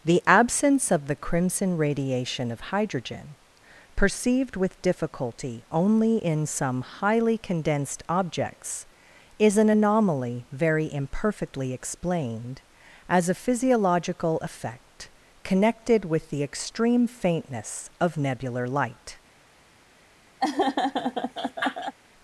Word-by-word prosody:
The 170 +2 +4
absence 255 - +6
of 170 -7 +2
the 150 +1 -2
crimson 180 +2 0
radiation 135 -4 -2
of 115 - -9
hydrogen 150 - -5 0.6
perceived 250 +6 +1
with 190 -1 -2
difficulty 140 -8 -4
only 220 +7 +4
in 155 -7 0
some 130 -3 -2
highly 225 - +1
condensed 155 -8 -3
objects 175 -1 -3 0.5
is 215 -1 +6
an 215 -1 +7
anomaly 185 - +2
very 155 +1 +1
imperfectly 145 -2 -4
explained 130 -4 -5 0.5
as 180 +1 +3
a - - +3
physiological 185 -9 +1
effect 175 - -11 0.4
connected 225 +2 +3
with 160 -2 -2
the 145 -1 -3
extreme 235 - +1
faintness 165 - -4
of 170 -2 0
nebular 125 -3 -3
light. 135 -2 -4
170 Hz, 95 wpm, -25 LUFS, 140-210 Hz, 0.6 s, an